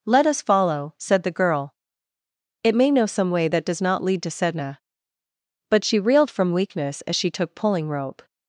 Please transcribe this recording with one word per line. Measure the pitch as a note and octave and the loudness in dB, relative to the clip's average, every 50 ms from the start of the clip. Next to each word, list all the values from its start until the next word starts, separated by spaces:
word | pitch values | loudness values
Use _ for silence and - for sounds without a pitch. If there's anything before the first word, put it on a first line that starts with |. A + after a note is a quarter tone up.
| _ | _
"Let | G#3+ A#3 C4+ D4 | 4 4 4 4
us | D#4 D4 - | 4 0 0
follow," | - - G3+ G3 F#3+ F3 D3+ C#3+ C#3+ D3+ _ | 0 2 2 2 4 2 0 -4 -6 -10 _
said | _ - - G3 F#3+ - | _ 0 0 0 0 0
the | F3+ | -4
girl. | D#3+ - F#3 F3 D#3+ C#3+ C#3 C#3+ _ _ _ _ _ _ _ _ _ _ _ _ _ _ _ _ _ _ - | -2 0 0 0 0 -2 -4 -8 _ _ _ _ _ _ _ _ _ _ _ _ _ _ _ _ _ _ -2
"It | A3+ G#3+ | 0 2
may | A#3 B3+ C#4+ | 4 2 4
know | C#4+ C4 A3 | 4 2 2
some | G3+ - - F#3+ F3+ | 0 0 -2 -2 0
way | F3 F3 E3 | 0 0 0
that | D#3+ F3 E3 D3+ | 0 0 -2 -2
does | - F3 - | -2 -4 -2
not | F#3 F3+ F#3 - - | -2 -2 -2 -2 0
lead | F#3 F#3+ F3 - | -2 -2 -2 -4
to | E3+ | -8
Sedna"; | - - F#3 E3+ E3 D#3+ C#3 C#3 C#3+ _ _ _ _ _ _ _ _ _ _ _ _ _ _ _ _ _ _ _ | -6 -4 -4 -2 -2 -4 -8 -8 -10 _ _ _ _ _ _ _ _ _ _ _ _ _ _ _ _ _ _ _
but | G#3+ G#3+ - | 0 0 2
she | - A3+ G#3 | 0 -2 0
reeled | F#3 A3+ C4+ D4 D4+ - | 2 4 4 4 4 2
from | - - F#3+ F3+ E3+ | 0 -2 0 0 2
weakness | F3+ G3 - - E3+ C#3+ C#3 C#3+ - | 0 -2 -2 -4 -4 -4 -4 -6 -8
as | - - F3 | -8 -6 -4
she | - - F3 | -2 -2 -4
took | - - F3 D#3 _ | -2 -2 -6 -6 _
pulling | - - G#3+ G3+ E3+ D#3 D3+ | -4 -2 -2 0 0 -2 -4
rope. | D3 C#3+ C#3 C3+ - - _ _ _ _ _ | -4 -4 -6 -8 -10 -14 _ _ _ _ _